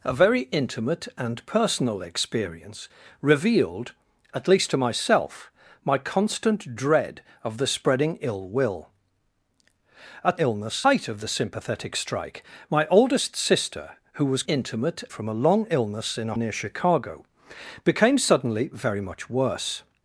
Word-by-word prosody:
A -, -, -2 dB
very 200 Hz, -, +5 dB
intimate 140 Hz, 0 st, -2 dB
and 120 Hz, -1 st, -6 dB
personal 135 Hz, -, 0 dB
experience 85 Hz, 0 st, -5 dB, 0.3 s
revealed, 200 Hz, -, +2 dB, 0.4 s
at -, -, -7 dB
least 190 Hz, +1 st, +5 dB
to -, -, +2 dB
myself, 120 Hz, -5 st, +1 dB, 0.3 s
my -, -, +2 dB
constant 205 Hz, -, -1 dB
dread 145 Hz, +6 st, +1 dB, 0.2 s
of 110 Hz, -1 st, -7 dB
the 135 Hz, -, 0 dB
spreading 150 Hz, +7 st, +1 dB
ill 95 Hz, -5 st, -6 dB
will. 120 Hz, -4 st, -2 dB, 1.3 s
At -, -, +2 dB
illness 110 Hz, -, 0 dB
height 270 Hz, -, +4 dB
of 110 Hz, -2 st, -8 dB
the 110 Hz, -, -8 dB
sympathetic -, -, -4 dB
strike -, -, -5 dB, 0.3 s
my 155 Hz, 0 st, +3 dB
oldest 250 Hz, -, +4 dB
sister, -, -, 0 dB, 0.2 s
who 145 Hz, -, -1 dB
was 135 Hz, -1 st, 0 dB
intimate 140 Hz, +2 st, -2 dB
from 110 Hz, -, -9 dB
a 110 Hz, 0 st, -4 dB
long 190 Hz, -, +4 dB
illness 110 Hz, -5 st, -1 dB
in 110 Hz, -1 st, -4 dB
a 110 Hz, -, -5 dB
near 115 Hz, -2 st, -2 dB
Chicago, 135 Hz, -, -1 dB, 0.6 s
became 220 Hz, -, +5 dB
suddenly 130 Hz, -, +2 dB
very 100 Hz, -1 st, -3 dB
much 90 Hz, +3 st, -11 dB
worse. 130 Hz, +1 st, -1 dB
130 Hz, 135 wpm, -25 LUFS, 110-175 Hz, 1.3 s, very